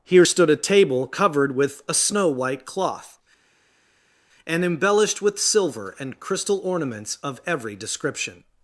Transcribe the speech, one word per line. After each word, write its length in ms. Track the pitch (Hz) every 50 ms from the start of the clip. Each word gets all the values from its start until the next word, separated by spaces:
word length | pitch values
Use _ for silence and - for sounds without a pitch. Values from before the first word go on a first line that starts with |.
| _
Here 220 | - 180 180
stood 260 | 170 - - - 175 151
a 80 | 151
table 500 | 143 - - 196 202 196 147 127 127 131
covered 480 | 123 - - 196 190 151 143 139 135 131
with 260 | 127 143 139 - - _ -
a 60 | 165
snow 340 | - - - 208 208 196 165
white 360 | 139 123 127 131 139 135 -
cloth, 540 | - - 190 185 151 98 - - - - _ _ _ _ _ _ _ _ _ _ _ _ _ _ _ _ _ _ _ _ _ _ _ _ _ _
and 180 | - 160 170 180
embellished 560 | 180 175 143 196 202 208 208 214 202 - -
with 180 | 196 208 202 -
silver 560 | - - - 214 190 151 120 113 101 95 - -
and 220 | 135 131 - _
crystal 400 | - - 196 185 - - 202 190
ornaments 580 | - 185 185 175 151 131 113 104 107 - - -
of 180 | - 143 131 120 _
every 280 | 175 170 143 113 110 104
description. 720 | 95 110 - - - - 139 131 - - 113 90 90 _ _ _ _